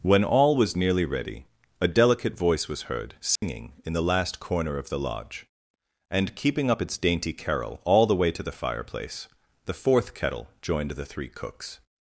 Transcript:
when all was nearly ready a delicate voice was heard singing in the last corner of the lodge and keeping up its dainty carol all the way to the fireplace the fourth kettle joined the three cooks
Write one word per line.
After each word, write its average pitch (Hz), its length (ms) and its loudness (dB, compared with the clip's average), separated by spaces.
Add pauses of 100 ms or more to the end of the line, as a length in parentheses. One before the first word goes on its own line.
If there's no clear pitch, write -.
when 98 200 6
all 139 320 4
was 110 200 4
nearly 92 300 2
ready 58 380 -6 (360)
a 90 80 2
delicate 117 480 4
voice 85 320 0
was - 220 -10
heard 57 300 -6
singing 58 640 -6
in - 80 -6
the 82 160 0
last 90 320 0
corner 80 380 -2
of 67 120 -8
the 71 100 -4
lodge 57 460 -8 (640)
and 95 260 -2
keeping 143 360 0
up 113 100 0
its - 180 -6
dainty 85 360 0
carol 62 500 -6
all 104 220 6
the 104 80 2
way 87 160 4
to 82 140 -8
the 80 80 -6
fireplace 57 720 -8 (400)
the 90 80 -6
fourth 131 400 0
kettle 64 380 -6 (100)
joined 76 300 -2
the 69 160 -8
three 71 220 -10
cooks - 520 -14 (200)